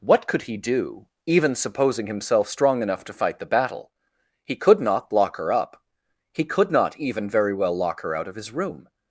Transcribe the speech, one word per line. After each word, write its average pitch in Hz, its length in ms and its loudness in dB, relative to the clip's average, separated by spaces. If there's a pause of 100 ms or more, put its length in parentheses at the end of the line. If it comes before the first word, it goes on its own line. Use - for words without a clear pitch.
What 117 260 4
could - 160 -2
he 113 140 -8
do, 101 480 -4 (220)
even 156 260 4
supposing 117 540 -2
himself 104 400 0
strong 135 340 0
enough 98 240 -4
to 104 80 -14
fight 90 240 -2
the - 80 -10
battle? 113 460 -2 (520)
He 135 120 -6
could 196 260 6
not 107 320 -2
lock 101 240 2
her 85 160 -2
up. - 280 -4 (520)
He 165 100 -4
could 190 280 0
not 110 260 2
even 107 320 -6
very 104 240 2
well 92 240 -2
lock 87 240 -4
her 80 140 -4
out 82 120 -6
of 95 80 -14
his 107 160 -14
room. 123 380 -8 (200)